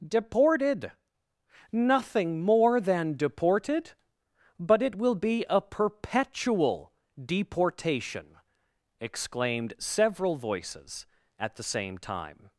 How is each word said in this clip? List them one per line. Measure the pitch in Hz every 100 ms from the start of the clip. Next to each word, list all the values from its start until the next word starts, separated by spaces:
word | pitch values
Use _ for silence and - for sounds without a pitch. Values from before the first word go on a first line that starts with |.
"Deported! | 156 220 220 220 302 320 277 226 92 - _ _ _ _ _ - -
Nothing | 226 247 262 - 226 170 160
more | 180 226 233 240
than | 190 175 160 139
deported? | 143 - 170 202 - 311 320 - _ _ _ _ _ -
But | 175 214
it | 262 190
will | 247 202
be | 220 233 -
a | 196
perpetual | - - 214 - - 247 269 - 254 208 139 85 71 _ _ -
deportation!" | 123 180 196 170 175 - 165 135 - 98 73 78 _ _ _ _ _ _
exclaimed | 113 - - 123 123 117 113 -
several | - - 220 190 185
voices | 151 117 95 - - 67 - - _ _ _
at | 107 -
the |
same | 113 120 95 92
time. | - 95 76 73 98